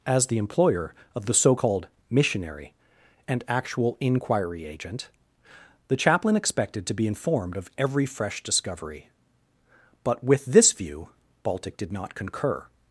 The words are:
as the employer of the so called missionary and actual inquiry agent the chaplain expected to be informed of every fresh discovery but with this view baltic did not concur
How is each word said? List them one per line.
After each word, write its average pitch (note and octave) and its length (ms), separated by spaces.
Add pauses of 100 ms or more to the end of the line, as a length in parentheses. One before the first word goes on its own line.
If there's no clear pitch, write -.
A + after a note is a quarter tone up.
as C3 220
the A#2 120
employer G#2 560 (180)
of G#2+ 120
the G#2+ 80
so C3 220
called G2+ 360 (200)
missionary F2 640 (540)
and B2 220
actual A#2+ 500
inquiry G#2 640
agent D#2 440 (760)
the C3+ 100
chaplain F3+ 400
expected - 500
to - 60
be A2 140
informed G#2 500
of F#2 220
every C#3 260
fresh - 380
discovery D#2+ 680 (920)
but B2 200
with C3 220
this G3 280
view D#2+ 360 (340)
baltic F#2 340
did F#2+ 160
not G2 200
concur F#2+ 540 (240)